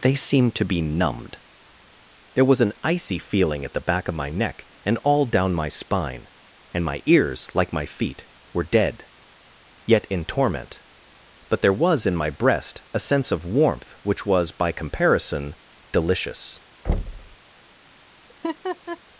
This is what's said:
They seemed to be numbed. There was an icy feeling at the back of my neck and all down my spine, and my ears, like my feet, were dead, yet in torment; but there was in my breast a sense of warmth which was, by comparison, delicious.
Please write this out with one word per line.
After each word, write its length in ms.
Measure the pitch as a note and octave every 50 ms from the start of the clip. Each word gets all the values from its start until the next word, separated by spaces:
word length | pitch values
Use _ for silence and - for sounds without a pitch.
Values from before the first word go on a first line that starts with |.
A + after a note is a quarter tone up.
They 140 | - B2+ C#3
seemed 400 | - - - - C3+ B2+ A#2+ -
to 100 | - G#2
be 160 | F2+ F#2+ E2+
numbed. 560 | D#2+ D2+ D2+ E2+ F2+ D2+ A#1+ A#1 A1 - - - - - - - - - - - - - - - - - - - - - -
There 120 | B2+ C3
was 160 | C3 C3+ A2+
an 120 | A#2+ G#2 - - -
icy 360 | D#3 F3 F3 - - F#2+ D#2+
feeling 440 | - - - G2 F2+ D#2 D2+ C#2+ C#2
at 100 | C2+ -
the 80 | -
back 260 | - - F2 F2+ -
of 80 | - E2+
my 140 | D#2 C#2+ C#2+
neck 360 | D2+ F#2 A2 F#2+ - - - - - - -
and 140 | G2+ A2+ - -
all 220 | C#3+ C#3+ D3 C#3+
down 280 | A#2+ A2 F#2+ F#2 F#2+ F2+
my 140 | E2 D2+
spine, 600 | D2+ - - - - G2+ F#2+ E2 C2+ B1+ B1 A1 - - - - - - - - - -
and 100 | F2 E2+
my 200 | D2+ C#2+ C#2+ -
ears, 420 | D3 E3+ D#3 F2+ C#2+ C2 - - - -
like 180 | F#2 F2+ -
my 140 | - D#2 D2
feet, 400 | - - - A2+ D2 - - - - - - - -
were 120 | - F2 D#2
dead, 420 | - - A2 G2+ D2+ C2 - - - - - - - - - - - - - - - - - -
yet 220 | - A2 G#2+ - -
in 160 | G2 F2+ E2
torment; 560 | - - C#3 C#3 A2+ D#2+ C2 A1+ - - - - - - - - - - - - - - - - -
but 120 | - -
there 120 | - G2+ G2
was 340 | A2 D#3 F#3 E3+ B2+ -
in 80 | G2+ F2+
my 160 | E2 D2+ D#2
breast 500 | C#2+ - A#2 C3 A2 D2 - - - - - - -
a 40 | A2
sense 320 | - - C#3 C#3 C3 -
of 140 | G2 E2 E2
warmth 500 | E2+ G2+ C3+ D#3 B2+ D2+ A#1+ - - - -
which 240 | - G2+ G2 - -
was, 260 | G2+ F#2+ F2+ F2 D#2+
by 200 | - - F2 E2+
comparison, 840 | E2 - D#2+ D2 - - E3+ E3+ A#2+ E2+ - - E2+ D2 C#2+ D2 D2+ - - - - - - -
delicious. 680 | - F#2 E2 E2+ F#2 - - - - - - - - - - - - - - - - - - - - - - - - - - - - - - - - - - - - - - - - - - - - - - E4 D#4 - - F#4 F4 - - E4+ E4+ - - - -